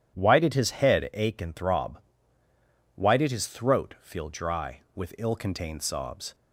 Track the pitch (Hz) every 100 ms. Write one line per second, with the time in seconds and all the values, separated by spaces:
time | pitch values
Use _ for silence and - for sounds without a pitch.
0 | _ 92 98 139 165 135 113 - 139 90
1 | 69 101 110 - 85 - 87 87 57 -
2 | _ _ _ _ _ _ _ _ _ -
3 | 98 123 151 117 - - 120 120 - -
4 | - 85 76 73 85 85 69 67 _ -
5 | 90 - 113 113 101 90 82 78 - 76
6 | 64 58 - _ _